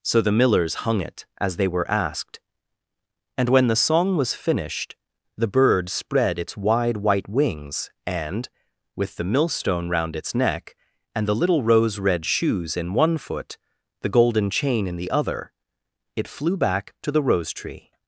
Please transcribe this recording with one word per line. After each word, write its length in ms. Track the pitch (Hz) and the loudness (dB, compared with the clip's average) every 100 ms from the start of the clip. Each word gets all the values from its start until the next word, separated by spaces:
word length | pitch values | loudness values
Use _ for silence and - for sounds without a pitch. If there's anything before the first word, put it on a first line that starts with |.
So 160 | - 117 | 2 2
the 120 | 104 | 2
millers 520 | 107 127 98 82 - | 4 4 4 2 -2
hung 160 | 113 110 | -2 -2
it 260 | 82 - - _ | -2 -10 -20 _
as 180 | 98 87 | -4 0
they 100 | 95 | -2
were 220 | 90 - | 0 -2
asked; 480 | 107 82 80 - - _ _ _ _ _ _ _ _ _ - | -2 -2 -6 -14 -20 _ _ _ _ _ _ _ _ _ -2
and 120 | 120 | 4
when 180 | 131 127 | 4 4
the 80 | |
song 400 | 110 - 160 190 | 2 2 2 2
was 180 | 180 127 | 0 -2
finished, 640 | - - 127 76 - - - _ _ _ - | -2 -2 -2 -2 -8 -10 -16 _ _ _ -4
the 100 | 110 | 0
bird 420 | 127 131 95 90 | 4 4 4 0
spread 500 | - - 135 110 85 | -8 -2 0 2 0
its 180 | 85 - | -6 -4
wide 400 | 101 117 120 110 | 0 2 0 0
white 300 | 101 101 95 | 2 2 0
wings 640 | 113 143 78 73 - - _ - | 0 0 -2 -8 -10 -10 _ -6
and, 400 | 90 78 98 123 _ _ _ _ | -4 -4 -6 -8 _ _ _ _
with 220 | - 98 - | -6 -6 -4
the 80 | |
millstone 640 | 90 123 160 - 107 90 87 | 0 0 0 -2 -2 -2 -2
round 260 | 87 82 | -2 -2
its 180 | 80 - | -6 -4
neck 420 | 120 120 80 - _ _ _ _ | -2 -2 -2 -10 _ _ _ _
and 120 | 113 104 | -4 0
the 80 | |
little 280 | 104 180 165 | 0 2 2
rose 360 | 113 113 113 101 | 4 4 4 0
red 260 | 98 90 | 0 0
shoes 520 | 78 - 165 101 82 90 | -2 -2 0 -2 -2 -4
in 160 | 85 | -2
one 240 | 101 160 160 | 0 0 0
foot, 400 | - 76 - - _ _ _ _ | -4 -8 -8 -16 _ _ _ _
the 80 | 101 | 2
golden 400 | 123 120 110 101 | 4 4 4 0
chain 380 | - 143 117 95 | -2 -2 0 -2
in 80 | |
the 160 | 87 87 | -4 -2
other, 400 | 147 113 65 - _ _ _ _ _ _ | -2 0 -4 -8 _ _ _ _ _ _
it 120 | - 107 | -6 -6
flew 260 | - 156 | -4 -2
back 380 | 185 117 95 - _ | 0 0 0 -4 _
to 80 | - | -2
the 120 | 147 | 0
rose 280 | 139 92 82 | 2 0 0
tree. 400 | - 78 69 _ _ | -10 -12 -12 _ _